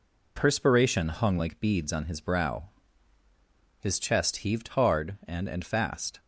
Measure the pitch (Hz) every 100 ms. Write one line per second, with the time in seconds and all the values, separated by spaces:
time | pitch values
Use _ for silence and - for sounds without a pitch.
0 | _ _ _ - 143 - 143 123 127 -
1 | 80 78 110 90 82 - 107 95 73 78
2 | 76 78 - 90 78 57 - _ _ _
3 | _ _ _ _ _ _ _ _ 104 -
4 | - 107 - - 98 110 - - 120 78
5 | 78 98 - 85 85 82 - 110 87 -
6 | - -